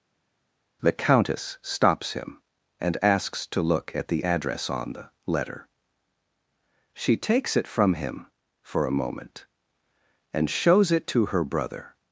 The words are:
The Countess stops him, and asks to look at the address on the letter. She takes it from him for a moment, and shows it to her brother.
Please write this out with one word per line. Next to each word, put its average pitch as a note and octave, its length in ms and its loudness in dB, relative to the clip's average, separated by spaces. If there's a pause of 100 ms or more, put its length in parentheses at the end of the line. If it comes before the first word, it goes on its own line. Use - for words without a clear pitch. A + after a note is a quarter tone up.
(840)
The E2+ 100 4
Countess - 680 2
stops - 520 0
him, - 280 -10 (400)
and F2 220 0
asks G2 460 0
to - 120 -2
look E2 340 0
at C#2 140 -4
the E2 160 -2
address D2+ 480 -2
on A#1+ 220 -4
the - 180 -14 (160)
letter. - 400 -4 (1300)
She - 220 2
takes - 400 0
it A#2 100 2
from G2 280 2
him D2 320 -6 (360)
for D#2 240 -2
a C2 60 -2
moment, B1 540 -6 (840)
and D2+ 160 2
shows F3 440 4
it E3 160 0
to A2+ 180 2
her F2+ 180 0
brother. C2+ 520 -4 (160)